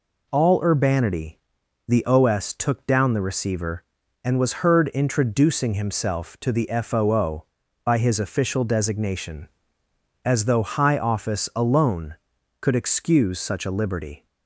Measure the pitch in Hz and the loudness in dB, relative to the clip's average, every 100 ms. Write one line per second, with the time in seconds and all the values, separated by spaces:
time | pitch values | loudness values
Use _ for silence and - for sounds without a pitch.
0 | _ _ _ 139 170 185 170 151 135 135 | _ _ _ 2 4 4 2 2 2 2
1 | 113 87 80 - _ _ _ _ - 120 | 0 -2 -8 -14 _ _ _ _ 0 0
2 | - 131 123 104 - - - 127 - 131 | 4 4 4 2 -4 -6 -4 -4 0 2
3 | 131 110 95 - 101 90 85 85 _ _ | 2 0 -2 -4 -4 -4 -4 -6 _ _
4 | _ _ 123 127 127 - 175 170 156 135 | _ _ -2 0 0 0 2 4 2 -2
5 | 143 - 123 107 156 - 123 101 104 - | -2 0 0 2 2 2 -2 -2 -4 -2
6 | 104 85 90 - - 117 110 117 113 113 | -4 -4 -8 -6 -4 -2 -2 -4 -2 0
7 | 107 110 85 78 _ _ _ _ - 117 | 2 2 0 -4 _ _ _ _ -2 0
8 | 120 107 101 - 127 131 117 113 107 104 | 2 0 -2 -2 -2 -2 0 0 0 -2
9 | 104 95 - 76 - _ _ _ _ _ | -4 -4 -8 -12 -16 _ _ _ _ _
10 | _ _ 127 123 107 117 107 - 143 147 | _ _ -2 0 2 0 0 0 2 2
11 | 117 110 - 104 - - 120 143 143 87 | 0 -2 -2 -6 -4 -2 2 2 2 0
12 | 78 - _ _ _ _ - 123 - - | -8 -14 _ _ _ _ -2 -2 -2 -6
13 | - 160 101 90 - 98 98 95 104 90 | 2 2 2 -2 -6 -6 -4 -4 -2 -4
14 | 76 71 _ _ | -6 -14 _ _